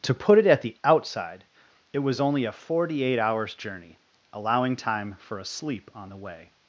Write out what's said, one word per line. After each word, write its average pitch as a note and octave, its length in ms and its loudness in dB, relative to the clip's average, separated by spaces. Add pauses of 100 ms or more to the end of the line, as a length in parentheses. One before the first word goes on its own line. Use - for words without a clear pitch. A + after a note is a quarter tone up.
To C3 120 0
put G#3 240 6
it G3+ 80 4
at D3 140 8
the A2 220 -8
outside, F#2+ 600 0 (480)
it C#3+ 60 -2
was C3+ 200 0
only C#3 260 2
a G#2+ 60 -4
forty E3 520 -4
eight B2+ 160 0
hours' A2 340 0
journey, F2+ 460 -14 (340)
allowing A#2+ 420 0
time G#2 440 -6
for - 180 -12
a F#2+ 80 -12
sleep - 480 -10
on G2 160 -16
the G2 80 -16
way. E2+ 360 -16 (160)